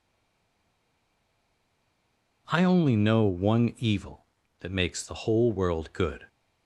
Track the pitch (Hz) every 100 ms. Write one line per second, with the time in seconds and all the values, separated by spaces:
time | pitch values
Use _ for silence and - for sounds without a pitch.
0 | _ _ _ _ _ _ _ _ _ _
1 | _ _ _ _ _ _ _ _ _ _
2 | _ _ _ _ - 160 185 180 151 110
3 | 104 113 104 87 98 113 120 - 117 98
4 | - 71 _ _ _ _ 90 95 87 -
5 | - 90 - 110 120 95 90 82 78 -
6 | 85 69 - _ _ _